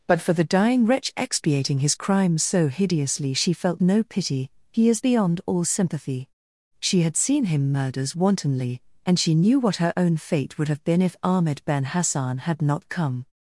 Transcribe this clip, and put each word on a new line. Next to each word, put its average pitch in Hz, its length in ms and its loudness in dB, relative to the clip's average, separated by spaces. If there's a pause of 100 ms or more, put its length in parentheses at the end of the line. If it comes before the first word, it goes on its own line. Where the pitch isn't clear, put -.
But 175 140 2
for 180 120 0
the 170 100 2
dying 220 420 2
wretch 254 300 0
expiating 143 640 -2
his 143 160 0
crimes 185 480 0
so 170 240 0
hideously 143 680 -2
she 165 200 0
felt 175 300 -2
no 196 220 4
pity, 135 480 -4 (200)
he 226 180 2
is 226 120 0
beyond 214 480 0
all 175 180 -2
sympathy. 143 640 -4 (520)
She 185 220 2
had 165 140 0
seen 277 300 0
him 139 260 0
murders 135 440 -4
wantonly, 139 640 0 (240)
and 180 140 2
she 165 160 2
knew 208 260 4
what 220 160 0
her 170 200 0
own 175 200 2
fate 151 420 -4
would 151 100 -2
have 147 160 -4
been 170 180 2
if 180 200 0
Ahmed 180 420 0
Ben 143 200 -2
Hassan 135 540 -2
had 156 240 -4
not 147 260 -2
come. 127 380 -4 (180)